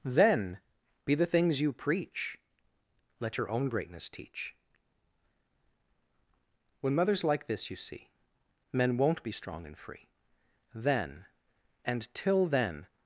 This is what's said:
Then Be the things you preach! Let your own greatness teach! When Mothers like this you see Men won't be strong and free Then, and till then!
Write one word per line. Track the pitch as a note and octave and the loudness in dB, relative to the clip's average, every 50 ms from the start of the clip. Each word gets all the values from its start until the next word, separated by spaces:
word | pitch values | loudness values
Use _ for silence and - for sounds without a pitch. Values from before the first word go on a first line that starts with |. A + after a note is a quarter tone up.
| - | -6
Then | C3+ B2 C#3+ G3+ A3+ F#3+ A#2+ G2 F2+ F2+ - _ _ _ _ _ _ _ _ _ | 0 6 6 8 8 6 4 0 -4 -8 -12 _ _ _ _ _ _ _ _ _
Be | - C#3+ | 0 2
the | D3 E3+ | 2 4
things | E3+ - E3+ F3 E3+ D3+ C3 | 4 4 4 4 4 2 2
you | D3 D3 B2+ | 0 0 -2
preach! | - - C#3+ D#3 - - - _ - - - - _ _ _ _ _ _ _ _ _ _ _ _ _ _ _ _ _ | -2 -2 0 0 0 -2 -6 _ -8 -8 -8 -8 _ _ _ _ _ _ _ _ _ _ _ _ _ _ _ _ _
Let | A#2 A2+ - | -6 -4 -2
your | - B2 - | -2 -2 0
own | A2 A#2+ C#3 C3+ | 0 -2 0 0
greatness | A#2 G2+ D#2+ E2+ F2 E2 - - | -2 -2 -4 -4 -10 -10 -10 -10
teach! | - - - - _ - - - - _ _ _ _ _ _ _ _ _ _ _ _ _ _ _ _ _ _ _ _ _ _ _ _ _ _ _ _ _ _ _ _ _ _ _ _ _ _ _ _ _ _ _ _ _ | -10 -12 -14 -12 _ -10 -10 -10 -12 _ _ _ _ _ _ _ _ _ _ _ _ _ _ _ _ _ _ _ _ _ _ _ _ _ _ _ _ _ _ _ _ _ _ _ _ _ _ _ _ _ _ _ _ _
When | - C3+ C#3 | -2 0 2
Mothers | D#3 F3+ G3+ G3+ F#3+ - | 2 2 2 2 2 2
like | D#3 D3 C#3+ - | 0 0 0 -2
this | - A2+ F#2+ - - | -6 -6 -4 -4 -8
you | F#2+ | -8
see | - - - - - - _ _ _ _ _ _ _ _ _ _ _ _ _ - | -8 -8 -10 -10 -14 -16 _ _ _ _ _ _ _ _ _ _ _ _ _ 0
Men | B2+ B2 B2 B2 | 0 2 2 2
won't | A#2+ C3+ D3+ E3 - - | 2 2 2 2 0 -4
be | A2+ | -8
strong | G2+ - - G2 E2 E2 E2+ | -8 -8 -8 -8 -10 -10 -10
and | D2+ D2+ | -12 -16
free | - - - D2 - - _ _ _ _ _ _ _ _ _ _ _ _ _ - | -14 -16 -16 -16 -16 -20 _ _ _ _ _ _ _ _ _ _ _ _ _ -14
Then, | A2+ A#2 C#3+ C#3 A#2 F2 C#2+ C#2 D#2 F#2+ - _ _ _ _ _ _ _ _ _ _ _ | -4 0 0 0 0 -2 -4 -10 -16 -20 -20 _ _ _ _ _ _ _ _ _ _ _
and | - B2 A#2+ G#2+ - _ | -4 -2 -2 -6 -8 _
till | - - G3 G3 F#3+ F#3 | -4 0 2 2 2 2
then! | E3 C#3 B2+ A#2+ F#2+ D#2+ D2 - _ _ _ _ | 4 2 2 2 0 -4 -8 -14 _ _ _ _